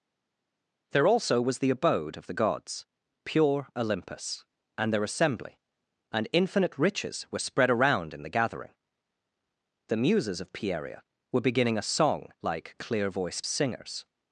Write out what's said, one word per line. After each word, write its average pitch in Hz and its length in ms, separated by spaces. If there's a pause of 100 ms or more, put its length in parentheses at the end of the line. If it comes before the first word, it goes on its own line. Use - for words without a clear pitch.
(920)
There 143 140
also 180 360
was 127 160
the 135 120
abode 113 460
of 82 100
the 95 80
gods, 90 520 (400)
pure 143 500
Olympus, - 720 (320)
and 110 160
their 104 100
assembly, 123 560 (540)
and 110 180
infinite 185 460
riches 147 540
were 98 80
spread 127 320
around 117 420
in 73 100
the 78 60
gathering, 110 420 (1160)
the 110 100
Muses 117 440
of 87 100
Pieria 76 520 (280)
were 123 120
beginning 120 340
a 101 60
song 113 580
like 85 380
clear 101 320
voiced 90 360
singers. - 600 (260)